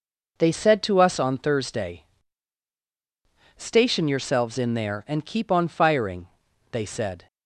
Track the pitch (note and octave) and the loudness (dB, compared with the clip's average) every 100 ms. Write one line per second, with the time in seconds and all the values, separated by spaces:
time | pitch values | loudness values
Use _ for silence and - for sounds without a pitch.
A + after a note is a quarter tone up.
0 | _ _ _ _ E3 D#3 G#3+ G#3+ - F#3+ | _ _ _ _ 0 4 2 2 4 4
1 | F3+ - C3 C3+ D3+ C#3+ B2+ A#2 F#2 E2+ | 4 4 -2 -2 0 -2 -2 -6 -8 -10
2 | _ _ _ _ _ _ _ _ _ _ | _ _ _ _ _ _ _ _ _ _
3 | _ _ _ _ _ _ - A3+ A#3 - | _ _ _ _ _ _ 2 2 4 0
4 | D#3 C3+ - B2+ A#2 B2 A#2+ A#2 G#2+ G#2 | 0 -2 0 0 0 -2 -2 -2 -4 -6
5 | - D3+ - A3 - F3+ E3+ - D#3+ D3 | -6 -8 -4 -8 -2 0 -2 0 2 2
6 | G#2 F2+ F2 _ _ _ _ A#2+ G#2 - | -2 -6 -14 _ _ _ _ -8 -8 -6
7 | G#2 F2 _ _ | -6 -8 _ _